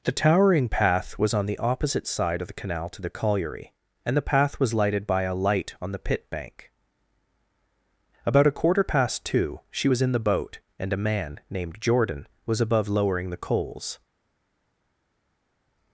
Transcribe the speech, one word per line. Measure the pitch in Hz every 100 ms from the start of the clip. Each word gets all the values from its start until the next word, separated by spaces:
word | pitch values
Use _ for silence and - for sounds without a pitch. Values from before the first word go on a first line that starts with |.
The | -
towering | - 156 175 196 165 123
path | - 101 90 - -
was | 104
on | 110
the | 101 104
opposite | 117 131 143 - -
side | - 87 85
of | 90
the |
canal | - 98 82 85
to | -
the | 90
colliery, | - 107 104 80 64 - _ _ _
and | - 139
the |
path | - 139 143 -
was | 127
lighted | 110 104 101
by | 101 95
a | 92
light | 92 95 104 - -
on | 90
the | 98
pit | - 127 _
bank. | 78 67 - - _ _ _ _ _ _ _ _ _ _ _ _ _ _ _
About | - 135 147
a |
quarter | - 165 180
past | 190 143 120 -
two | - 127 80 69 _
she | - 143
was | 123
in | 127
the | 127
boat, | 110 90 - - _ _
and | 95
a | 98
man, | 107 107 76 73 _
named | 95 87 82
Jordan, | - 123 110 71 - _ -
was | 110
above | 113 113 101
lowering | 104 101 92 90
the | 87
coals. | - 110 73 - - - _ _ _ _ _ _ _ _ _ _ _ _ _ _ _ _ _ _ _